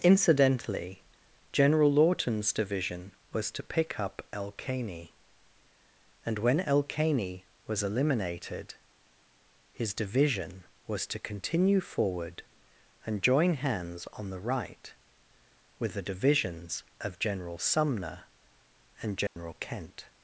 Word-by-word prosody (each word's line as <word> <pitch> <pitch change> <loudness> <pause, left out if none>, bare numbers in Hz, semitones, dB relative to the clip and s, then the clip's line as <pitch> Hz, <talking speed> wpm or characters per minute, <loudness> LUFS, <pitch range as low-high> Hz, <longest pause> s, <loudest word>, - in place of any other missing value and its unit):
Incidentally, 135 - +5 0.5
General 145 +1 +6
Lawton's 140 -9 +4
division 95 -3 -3 0.2
was 110 -1 -1
to - - -6
pick 160 -6 -2
up 95 -2 -5
El 100 0 -5
Caney, 100 -10 -6 1.1
and 110 -2 -2
when 120 +7 +4
El 145 -5 +3
Caney 135 -12 -1 0.2
was 105 -2 0
eliminated, 105 - -1 1.0
his 110 -3 -3
division 110 -4 0 0.2
was - - -2
to - - -5
continue 170 - +2
forward 90 - -3 0.6
and 105 -3 -3
join 150 - +5
hands 95 - -3
on 100 -2 -7
the 95 - -7
right 120 +2 -4 0.8
with - - -2
the - - -5
divisions 95 - +1 0.2
of 90 - -6
General 90 -5 -2
Sumner 125 - +1 0.8
and 105 -4 -4
General 85 -5 -4
Kent. - - -9
105 Hz, 110 wpm, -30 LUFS, 95-140 Hz, 1.1 s, General